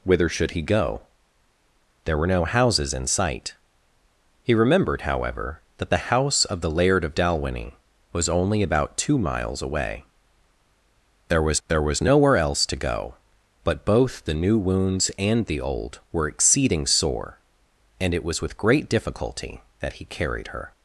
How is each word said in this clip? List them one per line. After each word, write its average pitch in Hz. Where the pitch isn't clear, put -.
Whither 87
should -
he 87
go? 73
There 78
were 80
no 92
houses 104
in 65
sight. 71
He 123
remembered, 113
however, 62
that -
the 87
house 135
of 92
the 82
Laird 90
of 78
Dalwhinnie 69
was 85
only 95
about 76
two 147
miles 64
away. 67
There 82
was 78
there 78
was 73
nowhere 139
else 73
to -
go, 58
but 78
both 123
the 78
new 90
wounds 95
and 104
the 73
old 62
were 80
exceeding 95
sore 58
and 90
it 85
was 82
with 78
great 117
difficulty -
that 69
he -
carried 60
her. -